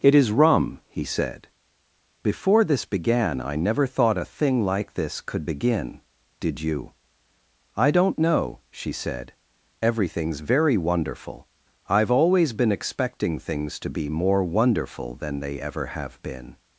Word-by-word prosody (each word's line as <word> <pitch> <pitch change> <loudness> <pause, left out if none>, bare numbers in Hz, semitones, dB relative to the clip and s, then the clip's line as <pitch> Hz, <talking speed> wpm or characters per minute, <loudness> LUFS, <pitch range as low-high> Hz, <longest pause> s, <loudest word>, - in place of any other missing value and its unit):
'It 140 +1 +8
is 135 -7 +6
rum,' 155 +8 +4
he - - -6
said; - - -3 0.8
'before 195 - +4
this 145 - 0
began 110 - 0
I 65 +4 -5
never 105 - +2
thought 120 -5 +2
a 90 - -2
thing 130 -7 0
like 95 +2 -2
this - - -3
could 75 - -5
begin, 85 +7 -2 0.4
did - - -3
you?' 80 -4 -4 0.8
'I 125 +7 +4
don't 180 +2 +3
know,' 160 - +1
she - - -6
said, - - -6 0.5
'everything's 85 -9 0
very 135 - +3
wonderful. 85 -2 -3 0.4
I've 105 +5 +3
always 165 +2 +4
been 110 0 +2
expecting 100 - -2
things 75 0 -5
to - - -5
be 75 - -4
more 95 +6 +2
wonderful 95 - 0
than 70 +1 -6
they 70 0 -6
ever - - -5
have - - -8
been. 65 -2 -10
105 Hz, 145 wpm, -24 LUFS, 80-130 Hz, 0.8 s, It